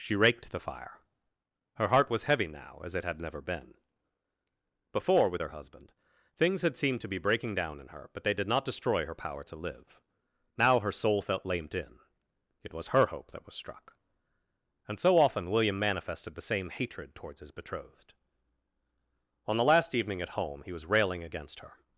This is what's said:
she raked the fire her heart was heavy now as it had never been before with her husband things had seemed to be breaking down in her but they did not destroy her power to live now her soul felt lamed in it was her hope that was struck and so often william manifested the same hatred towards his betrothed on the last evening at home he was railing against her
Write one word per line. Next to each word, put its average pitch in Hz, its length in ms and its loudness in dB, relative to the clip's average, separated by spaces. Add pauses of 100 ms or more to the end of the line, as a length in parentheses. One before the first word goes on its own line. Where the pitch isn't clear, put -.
she - 140 0
raked 110 360 4
the 90 80 -4
fire - 400 -8 (760)
her 107 140 0
heart 131 200 6
was 113 140 0
heavy 123 240 2
now 69 360 -14
as 87 120 -8
it 90 100 -2
had 80 160 -4
never 78 180 -6
been 73 360 -6 (1160)
before 135 380 4
with 87 140 -2
her 78 80 -4
husband 71 440 -14 (440)
things 175 260 2
had 165 140 0
seemed 131 240 0
to 107 80 -10
be 92 100 -4
breaking 107 360 0
down 78 260 -4
in 67 80 -18
her 73 240 -16
but - 100 -12
they 104 100 2
did 98 140 0
not 113 160 2
destroy 104 440 0
her 80 80 -8
power 71 280 -8
to 73 140 -12
live 78 440 -10 (560)
now 123 220 6
her 101 140 0
soul 104 280 2
felt 95 240 -4
lamed 87 300 -4
in 82 240 -6 (640)
it - 100 -16
was 80 140 -8
her 131 200 4
hope - 260 -10
that - 120 -12
was - 100 -16
struck - 420 -14 (920)
and 107 140 -6
so 180 180 6
often 104 320 4
william 104 300 2
manifested 90 560 -2
the - 120 -12
same 95 220 -2
hatred 82 420 -8
towards - 280 -14
his 73 100 -14
betrothed - 640 -12 (1300)
on 107 100 0
the 120 80 2
last 160 320 4
evening 101 240 -2
at - 160 -6
home 73 280 -4
he 92 60 -10
was 80 160 -8
railing 92 380 4
against 78 340 -10
her - 200 -20 (180)